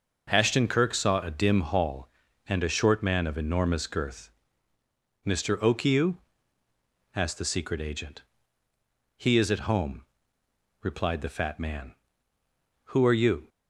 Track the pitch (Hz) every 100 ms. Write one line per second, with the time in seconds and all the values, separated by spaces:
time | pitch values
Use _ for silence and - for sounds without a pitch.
0 | _ _ - 101 110 135 113 120 123 -
1 | 107 95 85 78 101 101 87 95 80 67
2 | - _ _ _ - 95 85 - 113 107
3 | 98 92 80 78 78 87 90 80 - 82
4 | 69 - - _ _ _ _ _ _ _
5 | _ _ 101 90 - 101 110 117 139 135
6 | 175 180 _ _ _ _ _ _ _ _
7 | _ 104 85 - 90 92 80 80 76 76
8 | 76 - _ _ _ _ _ _ _ _
9 | _ _ 127 117 95 98 - 107 76 67
10 | _ _ _ _ _ _ _ _ 95 -
11 | 90 82 73 - 80 - 80 73 64 _
12 | _ _ _ _ _ _ _ _ - 135
13 | 123 117 117 80 - _